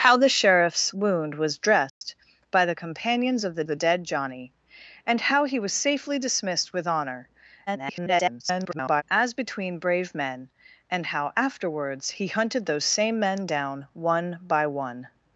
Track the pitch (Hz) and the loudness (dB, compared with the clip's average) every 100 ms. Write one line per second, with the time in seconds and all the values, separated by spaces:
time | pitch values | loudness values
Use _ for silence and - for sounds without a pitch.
0 | 254 254 269 - 208 180 170 - - 190 | 6 6 6 6 6 6 4 2 -4 0
1 | 208 175 151 147 156 147 208 196 135 _ | 0 0 -2 -2 -2 0 4 4 2 _
2 | - - _ _ _ 185 175 170 170 156 | -16 -16 _ _ _ 2 2 0 -8 -6
3 | 226 240 247 254 202 165 156 151 165 180 | -2 0 0 0 -2 -4 -4 0 2 2
4 | 170 151 135 127 127 _ _ - - - | 0 -4 -4 -8 -16 _ _ -20 -20 -10
5 | - 233 - 285 285 262 202 - 285 285 | -2 0 4 2 2 0 -2 0 0 0
6 | - 285 254 - 190 170 - 180 170 160 | -2 -2 -2 -2 -2 -2 -2 -4 0 0
7 | 139 127 123 _ - - - 196 165 - | -2 -8 -14 _ -20 -12 -6 -6 -6 -6
8 | 175 175 180 120 - 185 185 165 165 147 | 0 2 2 -2 -4 -4 -2 -4 0 0
9 | - 196 240 240 240 - 185 175 180 180 | 2 0 0 -2 -6 -4 -6 -2 0 0
10 | 180 151 139 127 131 _ - - _ 180 | 0 -4 -4 -6 -12 _ -20 -20 _ -6
11 | 160 156 147 - 262 - 180 151 139 135 | -4 -4 -2 0 -2 -2 -4 -2 -4 -6
12 | - - 190 208 220 247 185 147 - - | -8 -6 -4 0 0 0 0 -2 0 0
13 | 214 226 196 196 185 147 139 139 135 170 | 0 0 0 0 -2 -2 -2 -6 -12 -4
14 | 165 165 175 170 180 156 151 139 131 123 | 0 0 0 -8 -2 0 0 -2 -6 -8
15 | 127 _ _ | -14 _ _